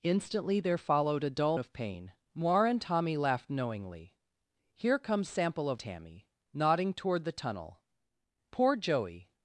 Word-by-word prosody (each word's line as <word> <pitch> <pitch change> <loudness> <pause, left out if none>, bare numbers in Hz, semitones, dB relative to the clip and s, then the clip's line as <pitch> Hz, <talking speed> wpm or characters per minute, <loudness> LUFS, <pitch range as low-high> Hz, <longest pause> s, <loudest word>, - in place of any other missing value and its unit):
Instantly 195 +2 +1
there 180 -3 +1
followed 145 -1 +2
a 145 - +1
dull 150 +3 +1
of 125 0 -8
pain: 95 -5 -9 0.2
Moir 175 +6 +4
and 240 0 +2
Tommy 165 -4 0
laughed 135 -3 0
knowingly. 100 -10 -6 0.6
"Here 255 +5 +2
comes 205 - -1
sample 165 -5 -1
of 130 -5 -3
Tammy, 85 -3 -13 0.3
nodding 165 +6 +3
toward 180 -3 -1
the 165 - -2
tunnel. - - -8 0.7
"Poor 260 +3 +4
Joey! 95 - -2
155 Hz, 145 wpm, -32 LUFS, 120-185 Hz, 0.7 s, Moir